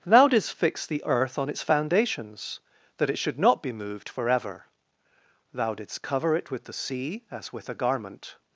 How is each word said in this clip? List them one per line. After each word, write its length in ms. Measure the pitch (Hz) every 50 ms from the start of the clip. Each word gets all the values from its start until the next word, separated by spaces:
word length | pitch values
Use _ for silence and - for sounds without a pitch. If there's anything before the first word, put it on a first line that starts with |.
| _
Thou 220 | 175 208 247 277
didst 260 | 269 262 220 - - -
fix 320 | - 180 156 - - -
the 180 | - 156 147 -
earth 320 | - 139 120 131 127 -
on 120 | - 135 139
its 120 | 143 -
foundations, 960 | - - 156 147 151 151 170 202 240 - - - 113 104 107 - - - - - _ _ _ _ _ _ _
That 120 | - 151 131
it 80 | -
should 220 | - - 131 117 131
not 220 | 170 233 - -
be 100 | - 135
moved 380 | 113 107 104 104 104 104 - -
forever. 580 | - - 120 117 127 123 - 104 92 95 - _ _ _ _ _ _ _ _ _ _ _ _ _ _ _ _ _ -
Thou 200 | 127 117 113 107
didst 280 | 101 107 - - -
cover 340 | - - 139 135 143 165 156
it 140 | 165 - -
with 140 | 135 117 _
the 80 | - -
sea 500 | - - - 139 127 127 147 190 233 _ _
as 200 | 135 110 95 -
with 180 | - 110 - -
a 60 | 120
garment. 600 | 104 131 123 135 123 104 98 104 - - - - _ _ _ _